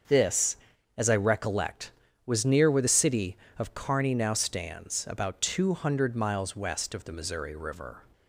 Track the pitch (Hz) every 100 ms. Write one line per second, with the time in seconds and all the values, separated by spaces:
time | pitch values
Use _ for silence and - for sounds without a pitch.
0 | _ 139 95 - - - _ _ _ -
1 | 113 107 104 107 113 98 80 - - _
2 | _ _ - 113 131 139 156 139 123 -
3 | 160 120 92 - - - 113 - - 135
4 | 135 123 110 110 - 92 85 82 90 -
5 | - - 98 - - - 190 175 151 139
6 | 131 117 107 101 95 101 98 78 - -
7 | - 82 85 85 73 78 78 73 64 -
8 | _ _